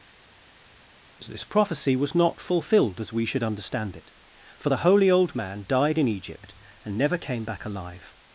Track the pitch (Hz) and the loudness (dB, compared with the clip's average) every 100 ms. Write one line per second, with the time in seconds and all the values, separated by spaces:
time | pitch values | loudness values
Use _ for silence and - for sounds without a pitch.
0 | - - - - - - - - - - | -20 -20 -20 -20 -20 -20 -20 -20 -20 -20
1 | - - 113 - - 208 208 147 - 127 | -20 -18 -14 -12 0 2 2 0 0 2
2 | 139 170 170 - - 175 - 214 120 92 | 2 2 2 0 -2 -2 4 4 4 -2
3 | 110 113 113 123 113 104 - 123 107 90 | -4 -2 -2 -2 -2 -4 -4 -4 -4 -8
4 | - - - - - - - 131 175 202 | -18 -20 -20 -20 -20 -6 -2 2 4 6
5 | 196 185 180 123 95 101 95 131 147 160 | 6 4 2 -2 -6 -8 -2 0 2 2
6 | 131 101 - - - - - - 107 101 | 0 0 -6 -14 -18 -20 -20 -14 -6 0
7 | 143 175 - 120 110 101 110 101 87 90 | 0 -2 -4 -6 -6 -8 -8 -8 -8 -14
8 | - - - | -20 -20 -20